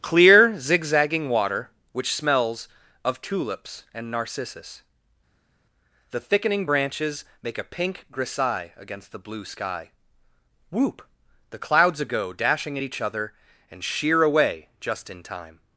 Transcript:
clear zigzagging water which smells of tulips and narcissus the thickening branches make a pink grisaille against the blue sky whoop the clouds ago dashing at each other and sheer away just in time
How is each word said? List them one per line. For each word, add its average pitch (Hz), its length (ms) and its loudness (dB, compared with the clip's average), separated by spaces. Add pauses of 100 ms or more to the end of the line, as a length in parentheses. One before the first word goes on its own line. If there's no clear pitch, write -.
clear 196 580 8
zigzagging 151 680 0
water 104 400 0 (220)
which 127 240 -4
smells 127 520 0 (380)
of 127 160 -2
tulips 135 640 -6 (100)
and 113 160 -10
narcissus 117 720 -8 (1300)
the 120 100 -4
thickening 202 460 -2
branches 147 580 -2 (200)
make 117 160 -8
a 104 60 -8
pink 185 460 -8
grisaille 120 680 -4
against 101 340 -14
the 110 60 -12
blue 104 260 -10
sky 90 460 -8 (800)
whoop 247 320 -2 (480)
the 110 80 -14
clouds 160 420 2
ago 107 320 -4
dashing 139 460 -2
at 135 80 -4
each 131 180 -8
other 107 320 -4 (380)
and 92 120 -12
sheer 160 380 0
away 143 460 2 (120)
just - 300 -6
in 87 140 -14
time 82 360 -14 (160)